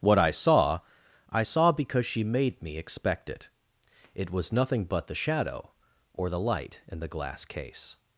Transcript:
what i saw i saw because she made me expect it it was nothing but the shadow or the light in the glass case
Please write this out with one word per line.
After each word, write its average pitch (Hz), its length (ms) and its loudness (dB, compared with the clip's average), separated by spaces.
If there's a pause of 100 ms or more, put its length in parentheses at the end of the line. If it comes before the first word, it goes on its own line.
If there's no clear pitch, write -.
what 101 180 6
i 82 120 4
saw 85 480 4 (500)
i 113 140 0
saw 165 300 4
because 135 360 0
she 113 160 -2
made 123 400 0
me 78 140 -6
expect - 520 -4
it - 200 -12 (680)
it 92 160 -6
was 90 200 -2
nothing 120 340 2
but 85 220 -4
the 90 80 -8
shadow 107 560 -4 (440)
or 90 160 -2
the 87 80 -2
light 98 480 -4
in 82 120 -10
the 82 80 -6
glass 71 380 -8
case - 520 -12 (200)